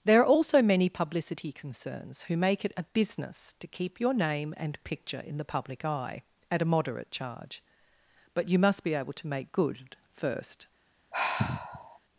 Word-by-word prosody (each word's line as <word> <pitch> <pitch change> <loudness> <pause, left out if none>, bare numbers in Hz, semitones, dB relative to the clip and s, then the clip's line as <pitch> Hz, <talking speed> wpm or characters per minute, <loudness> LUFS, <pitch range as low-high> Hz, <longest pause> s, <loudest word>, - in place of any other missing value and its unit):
There 215 +2 +9
are 245 - +9
also 290 -1 +7
many 185 -4 +6
publicity 165 -2 -3
concerns 130 - -9
who 170 - -2
make 190 +4 +2
it 205 - -2
a 180 - -4
business 220 +5 -2
to - - -11
keep 180 0 -6
your 250 +2 +3
name 155 -6 0
and 150 -2 -6
picture 160 -1 -6
in 150 - -9
the 150 - -5
public 130 +1 -5
eye 145 -5 -3 0.3
at 170 -1 +1
a 165 - +2
moderate 155 -7 0
charge. - - -7 0.7
But 175 +1 -1
you 185 - +6
must 200 +1 +5
be 165 -3 0
able 140 -1 -3
to 155 - -9
make 135 -3 -5
good 135 -7 -1
first. - - -5
170 Hz, 165 wpm, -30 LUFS, 150-195 Hz, 0.7 s, There